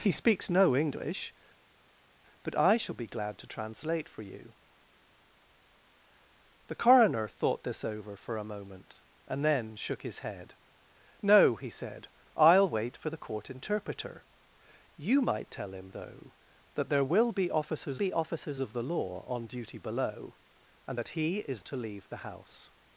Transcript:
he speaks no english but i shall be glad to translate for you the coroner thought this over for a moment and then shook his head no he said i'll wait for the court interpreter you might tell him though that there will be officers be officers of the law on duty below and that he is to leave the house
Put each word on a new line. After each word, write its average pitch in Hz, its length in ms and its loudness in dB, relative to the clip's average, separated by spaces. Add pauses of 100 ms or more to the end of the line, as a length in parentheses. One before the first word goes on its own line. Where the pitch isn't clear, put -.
he 202 80 4
speaks - 380 2
no 175 260 6
english - 600 -2 (1080)
but - 140 -4
i 180 220 4
shall 135 160 -6
be 117 120 -6
glad 104 320 -6
to - 80 -16
translate 147 640 -6
for - 140 -12
you 104 320 -12 (2250)
the 156 60 -8
coroner 190 540 6
thought - 340 0
this - 220 -4
over 107 320 -6
for 113 220 -6
a 107 120 -6
moment 98 520 -12 (260)
and 139 160 -2
then 120 320 2
shook - 240 -6
his 117 200 -8
head 101 340 -10 (680)
no 190 360 8
he 127 120 -8
said 110 400 -10 (260)
i'll 180 360 8
wait 113 260 -2
for - 140 -4
the 135 100 -8
court 107 300 -6
interpreter - 760 -6 (720)
you 220 240 4
might 123 300 0
tell 98 240 -6
him 95 160 -10
though 104 420 -12 (400)
that 139 160 -2
there 139 160 4
will 208 280 2
be 185 180 0
officers 151 500 -2
be 185 180 0
officers 160 480 -4
of 113 140 -2
the 117 100 -2
law 117 420 -4
on 120 220 -4
duty 117 320 -10
below 113 560 -4 (500)
and 123 140 -4
that 117 140 -4
he 165 300 -2
is 120 240 -6
to 139 120 -6
leave 107 320 -8
the 113 140 -10
house - 480 -14 (260)